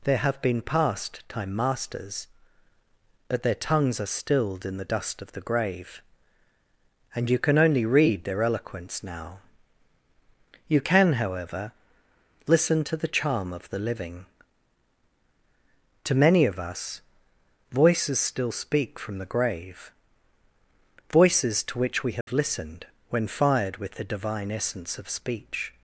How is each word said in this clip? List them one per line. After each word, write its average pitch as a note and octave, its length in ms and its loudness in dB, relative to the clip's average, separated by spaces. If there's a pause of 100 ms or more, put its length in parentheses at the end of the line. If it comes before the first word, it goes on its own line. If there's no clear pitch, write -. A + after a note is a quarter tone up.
There C3+ 140 2
have C#3 240 -2
been A#2+ 220 0
past C#3+ 640 -2
time G2 260 -6
masters A#2 720 -4 (1000)
but B2 140 -2
their A#2 120 2
tongues C#3+ 460 2
are G2+ 60 -4
stilled G#2 580 0
in F#2+ 100 -4
the F#2+ 80 -6
dust - 380 -4
of - 100 -14
the - 80 -12
grave, G2 640 -4 (1120)
and A#2+ 140 0
you B2+ 100 4
can D3 180 4
only D3+ 280 4
read A#2+ 400 4
their G2 180 -2
eloquence G2+ 640 -6
now. E2+ 340 -10 (1300)
You D3 140 4
can, F#3 320 6
however, F#2+ 580 -4 (720)
listen D#3+ 380 4
to D#3+ 140 -4
the D#3 100 -4
charm G#2 460 -2
of - 160 -12
the G2 100 -6
living. F#2 460 -6 (1800)
To C3+ 120 0
many D#3+ 280 8
of F#2+ 160 0
us - 400 -10 (720)
voices C#3+ 480 4
still B2 320 -2
speak - 480 -2
from G2+ 180 -8
the F#2+ 80 -8
grave, F#2+ 680 -4 (1160)
voices D#3 540 4
to - 160 -8
which B2 240 -2
we B2 100 0
have - 200 -6
listened F2 520 -4 (260)
when A2+ 160 0
fired A#2+ 500 2
with G2+ 160 -8
the - 100 -8
divine G#2 480 -4
essence - 480 -6
of G2+ 100 -14
speech. - 640 -8 (180)